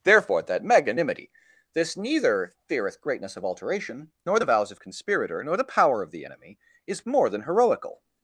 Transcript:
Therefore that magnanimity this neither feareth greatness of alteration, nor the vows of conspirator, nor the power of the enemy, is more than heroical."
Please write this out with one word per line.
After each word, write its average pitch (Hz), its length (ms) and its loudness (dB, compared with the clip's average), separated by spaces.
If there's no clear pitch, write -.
Therefore 160 400 4
that 90 200 -4
magnanimity 160 680 0
this 165 220 -2
neither 190 580 0
feareth 123 340 -4
greatness 98 360 -6
of 92 80 -8
alteration, 143 680 -6
nor 196 140 2
the 226 80 2
vows 107 280 2
of 101 80 -20
conspirator, 95 640 -4
nor 156 140 -4
the 262 80 -2
power 143 360 2
of 80 100 -8
the 80 140 -12
enemy, 65 360 -20
is 190 200 -10
more 226 240 2
than 104 140 -4
heroical." 202 600 0